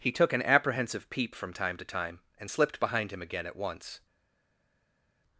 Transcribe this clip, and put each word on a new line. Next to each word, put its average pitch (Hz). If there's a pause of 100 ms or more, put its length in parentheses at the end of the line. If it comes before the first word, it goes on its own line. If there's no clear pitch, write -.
He 123
took 165
an 123
apprehensive 123
peep 123
from 90
time 90
to 92
time 85 (180)
and 101
slipped -
behind 107
him 92
again 85
at -
once. 90 (1400)